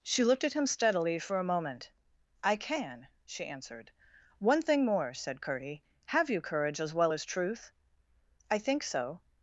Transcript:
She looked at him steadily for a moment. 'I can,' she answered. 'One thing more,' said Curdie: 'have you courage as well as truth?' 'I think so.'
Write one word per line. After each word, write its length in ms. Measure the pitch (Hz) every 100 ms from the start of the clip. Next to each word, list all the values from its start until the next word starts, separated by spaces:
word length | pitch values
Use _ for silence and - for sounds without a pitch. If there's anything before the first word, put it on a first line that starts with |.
She 200 | - -
looked 200 | 233 262
at 100 | 302
him 120 | 302
steadily 540 | 277 - 226 185 165 165
for 180 | - 196
a 160 | 180
moment. 380 | 175 156 123 - _ _ _ _ _
'I 120 | 196
can,' 520 | 214 - 302 160 123 135 _
she 220 | - -
answered. 460 | 151 139 - 117 110 _ - - - _
'One 240 | 202 311
thing 200 | 320 285
more,' 300 | 247 196 131
said 280 | 131 - 131
Curdie: 420 | - 131 135 151 _ _ -
'have 200 | 302 311
you 140 | 196
courage 400 | - 156 147 147
as 100 | 160
well 220 | 160 165
as 140 | 156
truth?' 480 | - 185 180 233 - _ _ _ _ _ _ _ _
'I 100 | 214
think 260 | 240 285
so.' 360 | - 147 123 170 _ _